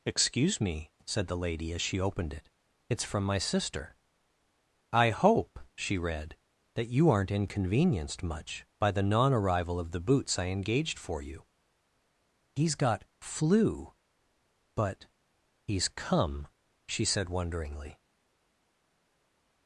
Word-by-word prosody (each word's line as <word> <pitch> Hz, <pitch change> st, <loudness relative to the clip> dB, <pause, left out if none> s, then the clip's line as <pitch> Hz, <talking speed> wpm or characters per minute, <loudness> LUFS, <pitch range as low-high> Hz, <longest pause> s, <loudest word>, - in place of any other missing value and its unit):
"Excuse 165 Hz, -, +3 dB
me," 80 Hz, -7 st, -3 dB
said -, -, -2 dB
the 90 Hz, -, -4 dB
lady 80 Hz, -2 st, -4 dB
as 85 Hz, -, -3 dB
she 100 Hz, -, 0 dB
opened 95 Hz, -5 st, -3 dB
it, -, -, -15 dB, 0.4 s
"it's -, -, 0 dB
from 105 Hz, -1 st, -2 dB
my 100 Hz, 0 st, +1 dB
sister. 190 Hz, -, -2 dB, 1.0 s
'I 115 Hz, 0 st, +6 dB
hope,' 105 Hz, -, +4 dB, 0.2 s
she 100 Hz, -, -2 dB
read, 80 Hz, -3 st, -5 dB, 0.4 s
'that 115 Hz, +1 st, -3 dB
you 150 Hz, +7 st, +6 dB
aren't 100 Hz, -7 st, +2 dB
inconvenienced 100 Hz, -, 0 dB
much 80 Hz, -4 st, -7 dB
by 105 Hz, -, +4 dB
the 100 Hz, 0 st, 0 dB
non 115 Hz, +7 st, +5 dB
arrival 90 Hz, -6 st, +1 dB
of 85 Hz, -1 st, -7 dB
the 90 Hz, -1 st, -5 dB
Boots 130 Hz, +3 st, +2 dB
I 90 Hz, -, -1 dB
engaged 110 Hz, -, -1 dB
for -, -, -7 dB
you. -, -, -14 dB, 1.1 s
He's 155 Hz, +3 st, +2 dB
got 110 Hz, -9 st, +1 dB, 0.2 s
"flu."' 195 Hz, +6 st, +2 dB, 0.8 s
But -, -, -3 dB, 0.6 s
he's 95 Hz, -5 st, 0 dB
come," 70 Hz, 0 st, -1 dB, 0.4 s
she -, -, -1 dB
said 100 Hz, -4 st, +2 dB
wonderingly. 80 Hz, -4 st, -6 dB
95 Hz, 130 wpm, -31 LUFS, 85-115 Hz, 1.1 s, I